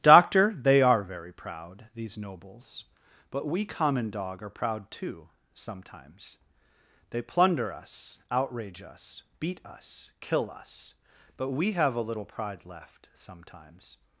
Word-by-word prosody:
"'Doctor, 190 Hz, +7 st, +11 dB
they 135 Hz, +1 st, +7 dB
are 125 Hz, -5 st, +7 dB
very 90 Hz, -2 st, -10 dB
proud, 85 Hz, +4 st, -12 dB
these 115 Hz, -2 st, -8 dB
Nobles; 100 Hz, +3 st, -11 dB, 0.4 s
but 140 Hz, +3 st, -4 dB
we 175 Hz, +8 st, -1 dB
common 140 Hz, -, 0 dB
dog 95 Hz, -3 st, -6 dB
are 105 Hz, -, -8 dB
proud 110 Hz, -2 st, -4 dB
too, -, -, -8 dB, 0.2 s
sometimes. 95 Hz, -4 st, -10 dB, 0.7 s
They 120 Hz, -, -2 dB
plunder 150 Hz, -, +3 dB
us, -, -, -10 dB
outrage 120 Hz, -7 st, -2 dB
us, -, -, -12 dB, 0.2 s
beat 175 Hz, +3 st, -4 dB
us, -, -, -10 dB
kill -, -, 0 dB
us; -, -, -12 dB, 0.4 s
but 130 Hz, -, -3 dB
we 170 Hz, +11 st, +1 dB
have 150 Hz, -7 st, +3 dB
a 120 Hz, -, -1 dB
little 110 Hz, -2 st, -5 dB
pride 105 Hz, -3 st, -8 dB
left, 85 Hz, -2 st, -17 dB
sometimes. 85 Hz, -4 st, -16 dB
115 Hz, 135 wpm, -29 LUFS, 95-135 Hz, 0.7 s, Doctor